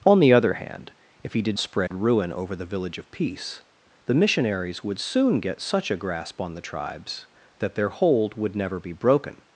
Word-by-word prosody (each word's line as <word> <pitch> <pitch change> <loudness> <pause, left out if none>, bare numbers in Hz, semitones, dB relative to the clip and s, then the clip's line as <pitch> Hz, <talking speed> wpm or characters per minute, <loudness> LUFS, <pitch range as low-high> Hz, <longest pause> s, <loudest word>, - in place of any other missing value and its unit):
On 200 0 +9
the 135 -7 +9
other 120 - +7
hand, - - -11 0.3
if - - -10
he 115 - +1
did 105 -1 -1
spread 95 -2 -1
ruin 105 -2 +2
over 95 +3 -6
the 90 -1 -9
Village 90 -2 -6
of - - -15
Peace, - - -5 0.4
the 120 - +1
missionaries 105 - +2
would 100 -1 -4
soon 260 -3 +2
get - - -5
such 195 -2 -1
a - - +1
grasp 90 -2 -6
on 85 -3 -6
the 85 - -11
tribes - - -8 0.3
that - - -3
their 105 -1 +1
hold 110 - +2
would 105 -1 -3
never 95 -2 -3
be 85 0 -10
broken. 130 - +1
105 Hz, 200 wpm, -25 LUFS, 90-120 Hz, 0.4 s, On